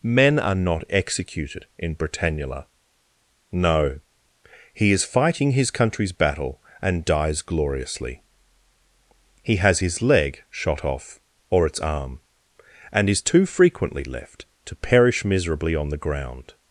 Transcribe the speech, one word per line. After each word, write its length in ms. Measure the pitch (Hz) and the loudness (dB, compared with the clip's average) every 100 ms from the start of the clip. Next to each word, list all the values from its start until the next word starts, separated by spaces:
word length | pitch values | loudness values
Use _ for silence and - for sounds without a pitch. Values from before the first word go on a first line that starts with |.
Men 360 | 117 123 139 147 | 2 4 4 4
are 160 | - | 0
not 280 | 95 90 82 - | 0 0 -2 0
executed 760 | 98 - - 90 - 71 76 - - | -2 -2 -6 -6 -8 -8 -10 -18 -8
in 180 | 85 | -6
Britannula. 680 | 78 78 - 82 76 69 64 - _ _ _ _ _ _ _ _ | -4 -6 -2 -4 -2 -6 -10 -14 _ _ _ _ _ _ _ _
"No. 480 | 90 87 80 71 71 _ _ _ _ _ - - | 0 2 4 2 -4 _ _ _ _ _ -20 -20
He 180 | - 104 | 0 2
is 120 | 98 | 2
fighting 480 | - 127 156 - 143 | 2 2 2 0 0
his 180 | 131 123 | 0 -2
country's 420 | - 117 - 101 | 0 0 0 -6
battle 500 | - 76 73 67 65 _ - | 0 -2 0 -8 -8 _ -6
and 240 | 95 87 | -2 -2
dies 360 | 78 76 78 78 | 0 0 0 -4
gloriously." 840 | - 82 71 67 64 - 62 62 _ _ _ _ _ _ _ _ _ _ _ _ | -6 -4 -2 -4 -8 -10 -12 -12 _ _ _ _ _ _ _ _ _ _ _ _
"He 140 | - 101 | -2 2
has 240 | 98 87 | 4 2
his 220 | 90 - | -2 0
leg 420 | 120 123 71 - _ | 2 2 2 -6 _
shot 340 | - - 71 | -6 -4 -2
off, 340 | 73 67 - - _ _ _ | -4 -6 -10 -20 _ _ _
or 160 | 92 | 2
its 140 | 80 - | 2 0
arm, 420 | 78 76 65 65 _ _ _ _ _ - - | -4 -4 -6 -12 _ _ _ _ _ -20 -4
and 180 | 104 101 | 0 2
is 120 | 101 | 0
too 240 | - 170 | 2 2
frequently 580 | 190 - 180 - 87 69 | 2 4 4 4 -6 -6
left 420 | 65 64 - - - _ | -8 -10 -12 -20 -20 _
to 100 | - | -18
perish 480 | - - 123 123 - | -12 2 6 6 2
miserably 500 | 101 95 85 76 82 | -2 -2 -2 -4 -2
on 140 | 78 73 | -2 -4
the 80 | 73 | -6
ground. 560 | 76 71 64 64 - _ _ | -4 -6 -8 -14 -20 _ _